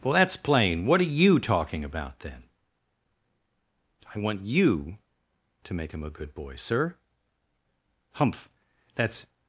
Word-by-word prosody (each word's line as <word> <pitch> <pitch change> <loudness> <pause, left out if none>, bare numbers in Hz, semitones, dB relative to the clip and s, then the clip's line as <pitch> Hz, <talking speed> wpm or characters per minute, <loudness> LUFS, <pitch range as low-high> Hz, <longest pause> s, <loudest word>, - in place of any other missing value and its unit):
"Well, 135 - 0
that's 185 +1 +5
plain! 100 - +2
What 170 +5 +6
are 170 -5 0
you 180 +2 +7
talking 80 - -1
about, 75 -1 -10
then?" - - -14 1.7
"I - - -7
want 105 -2 -3
you 100 - +1 0.7
to - - -12
make 80 -3 -8
him 80 - -10
a 75 - -9
good 75 0 -14
boy, 70 -2 -13
sir." 150 - -2 1.2
"Humph! - - -1 0.5
that's - - -3
105 Hz, 135 wpm, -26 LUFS, -, 1.7 s, you